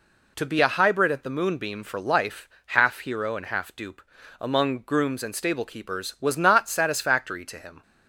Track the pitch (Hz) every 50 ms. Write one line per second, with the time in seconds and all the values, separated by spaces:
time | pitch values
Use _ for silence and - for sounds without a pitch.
0 | _ _ _ _ _ _ _ - 156 135 156 156 143 131 - - 185 208 202 196
1 | 190 160 147 135 _ 131 131 147 175 190 175 131 110 104 101 104 107 - - 101
2 | 92 123 160 165 101 107 - - - _ _ _ _ - - 120 123 123 - -
3 | - 135 120 110 107 110 113 104 92 - 117 98 90 - _ - 110 95 95 -
4 | _ _ _ - - - - _ - 123 135 135 143 139 131 123 110 - 147 147
5 | 147 139 131 127 120 110 101 - - 170 165 131 110 - - 110 104 - 95 95
6 | 95 - - _ 131 143 139 156 170 185 208 226 - - - - 165 156 151 -
7 | - 147 131 127 - - 95 90 87 - - 85 - 87 87 87 _ _ _ _
8 | _